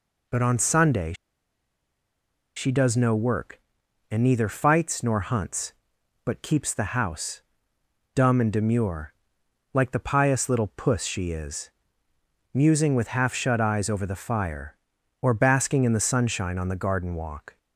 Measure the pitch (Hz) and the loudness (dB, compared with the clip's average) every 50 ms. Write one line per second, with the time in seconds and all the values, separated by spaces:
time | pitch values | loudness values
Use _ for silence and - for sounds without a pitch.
0 | _ _ _ _ _ _ - 120 123 123 123 117 - - - 160 165 156 123 98 | _ _ _ _ _ _ -2 0 2 2 2 2 0 2 4 4 4 4 4 0
1 | 82 80 85 - _ _ _ _ _ _ _ _ _ _ _ _ _ _ _ _ | -2 -4 -6 -10 _ _ _ _ _ _ _ _ _ _ _ _ _ _ _ _
2 | _ _ _ _ _ _ _ _ _ _ _ - - 139 127 139 135 127 110 123 | _ _ _ _ _ _ _ _ _ _ _ -6 -4 -2 2 2 2 2 2 2
3 | 120 117 113 110 110 123 113 78 - _ - _ _ _ _ _ _ _ _ _ | 2 2 2 2 0 0 -2 -2 -4 _ -20 _ _ _ _ _ _ _ _ _
4 | _ _ 107 110 120 131 127 113 113 101 - - - 147 156 170 160 - - - | _ _ -2 2 2 2 4 2 0 -2 -2 0 2 4 4 4 2 -2 -6 -4
5 | - 120 110 104 92 - 127 107 85 - - - - - _ _ _ _ _ _ | -2 0 0 0 -2 -2 -2 -2 -2 -4 -6 -8 -10 -10 _ _ _ _ _ _
6 | _ _ _ _ _ 123 113 - - - 156 147 - - - - 107 95 - 123 | _ _ _ _ _ -6 -6 -6 -4 -2 -2 -2 0 -4 -4 -4 -4 -4 -2 -2
7 | 113 87 78 - - - - - _ _ _ _ _ _ _ _ _ _ _ _ | -2 -2 -4 -8 -10 -12 -12 -14 _ _ _ _ _ _ _ _ _ _ _ _
8 | _ _ _ 135 131 127 127 127 117 110 101 110 107 110 117 120 113 98 85 78 | _ _ _ 2 4 4 4 4 2 2 2 0 2 2 2 2 0 -2 -2 -6
9 | 78 - _ _ _ _ _ _ _ _ _ _ _ _ - 131 131 - - 123 | -10 -12 _ _ _ _ _ _ _ _ _ _ _ _ 0 0 0 0 -2 -6
10 | _ - - 143 143 143 135 123 - - 127 113 107 98 _ - - 147 117 104 | _ 0 0 2 4 2 2 0 0 0 0 0 0 -4 _ -2 0 0 0 0
11 | - - - 104 90 87 82 78 76 71 73 - - - _ _ _ _ _ _ | -2 -6 -6 -4 -4 -4 -4 -6 -8 -8 -10 -12 -12 -14 _ _ _ _ _ _
12 | _ _ _ _ _ _ _ _ _ _ - 127 143 160 156 143 156 151 135 123 | _ _ _ _ _ _ _ _ _ _ 0 2 4 4 4 4 2 2 2 0
13 | 107 - - 127 127 127 - - - 135 120 110 113 107 107 104 95 - 107 92 | 0 -2 0 0 0 0 -2 -2 0 0 2 2 2 2 2 0 0 -2 -2 -2
14 | 104 92 98 - - - 120 107 98 85 76 71 69 71 _ _ _ _ _ _ | -2 -4 -6 -8 -4 -4 -2 -2 -2 -4 -6 -8 -12 -14 _ _ _ _ _ _
15 | _ _ _ _ - 127 117 104 131 131 135 135 - - - 139 127 120 113 107 | _ _ _ _ 0 0 2 4 4 4 4 2 2 0 0 2 2 2 2 2
16 | - - 131 123 120 113 - - 95 87 90 92 90 92 92 90 - 98 95 92 | 0 0 0 0 0 0 -2 -4 -4 -4 -2 -2 -2 -4 -4 -2 -2 -2 -2 -2
17 | 90 87 85 80 80 78 73 73 _ - _ _ _ _ _ | -2 -4 -6 -6 -8 -8 -10 -14 _ -20 _ _ _ _ _